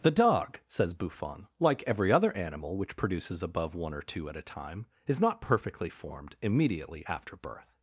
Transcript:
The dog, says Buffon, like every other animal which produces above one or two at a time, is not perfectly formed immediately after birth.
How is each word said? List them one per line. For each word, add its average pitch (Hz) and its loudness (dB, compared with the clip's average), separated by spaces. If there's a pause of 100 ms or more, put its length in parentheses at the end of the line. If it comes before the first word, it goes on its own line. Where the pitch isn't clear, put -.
The 180 8
dog, 180 4 (100)
says 87 0
Buffon, 87 -6 (120)
like 156 4
every 101 2
other 185 4
animal 78 -4
which 98 -4
produces 90 -2
above 82 -2
one 82 -4
or 73 -6
two 78 -8
at 73 -10
a 76 -8
time, 76 -10 (180)
is 147 2
not 220 2
perfectly - 0
formed 73 -14
immediately 101 0
after - -6
birth. - -14